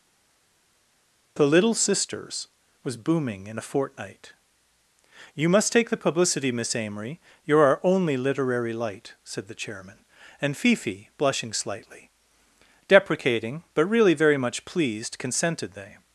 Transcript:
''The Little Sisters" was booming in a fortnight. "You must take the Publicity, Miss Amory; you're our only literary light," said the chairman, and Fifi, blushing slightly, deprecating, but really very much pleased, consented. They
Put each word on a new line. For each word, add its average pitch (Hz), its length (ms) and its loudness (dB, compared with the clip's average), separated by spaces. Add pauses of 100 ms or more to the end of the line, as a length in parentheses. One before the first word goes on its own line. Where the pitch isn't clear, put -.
(1400)
''The 143 120 4
Little 185 260 4
Sisters" - 720 -4 (360)
was 120 140 -6
booming 113 480 -2
in 110 140 -10
a - 100 -14
fortnight. 131 640 -6 (1040)
"You 156 140 0
must 202 220 4
take 233 200 2
the - 120 -6
Publicity, 156 480 0
Miss 117 220 -4
Amory; 107 460 -8 (260)
you're 151 180 6
our 143 200 4
only 180 340 2
literary 127 560 -2
light," 113 400 -8 (100)
said 104 240 -12
the 107 120 -16
chairman, 98 400 -14 (420)
and 143 160 -2
Fifi, 113 600 -2
blushing 131 340 -2
slightly, - 580 -10 (760)
deprecating, 147 760 2 (100)
but 156 100 2
really 208 300 4
very 151 240 4
much 123 260 -4
pleased, 113 540 -4
consented. 131 560 -4
They 101 240 -16 (160)